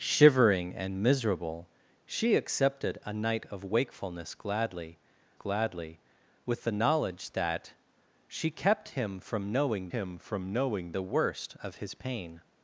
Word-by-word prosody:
Shivering 110 -12 +7
and 95 +1 -4
miserable, 90 - +1 0.4
she 230 0 +2
accepted 135 -5 +2
a 105 - -5
night 110 +1 -1
of 100 -1 -8
wakefulness 100 -5 -2
gladly 95 -6 -4 0.4
gladly 90 -6 -3 0.5
with 120 -1 -2
the 115 - 0
knowledge 105 - +1
that 85 0 -2 0.6
she 160 - -2
kept 210 +6 +1
him 105 -8 -3
from 100 +1 -4
knowing 110 -8 0
him 90 -2 -5
from 95 0 -6
knowing 105 -7 -1
the 95 - -2
worst 95 - -1
of - - -8
his - - -7
pain. 90 -10 -7
105 Hz, 135 wpm, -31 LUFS, 90-125 Hz, 0.6 s, Shivering